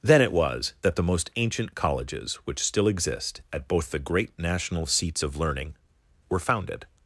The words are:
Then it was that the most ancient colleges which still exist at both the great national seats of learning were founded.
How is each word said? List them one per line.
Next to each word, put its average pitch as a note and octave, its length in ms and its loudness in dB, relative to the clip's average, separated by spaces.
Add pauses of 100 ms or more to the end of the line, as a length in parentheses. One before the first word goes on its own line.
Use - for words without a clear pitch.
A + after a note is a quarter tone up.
Then D3+ 180 8
it A#2 120 4
was C2+ 480 0
that F2+ 160 2
the - 80 0
most F2 320 0
ancient A#2 400 -2
colleges C#2 680 -4
which C#2 180 -6
still G#2 240 2
exist F2 560 -2 (100)
at D2+ 140 -6
both E2+ 240 0
the D2 80 -4
great E2+ 400 -2
national E2+ 480 -2
seats - 380 0
of C#2+ 140 -4
learning D2 380 -2 (540)
were F#2 100 0
founded. - 480 -2 (180)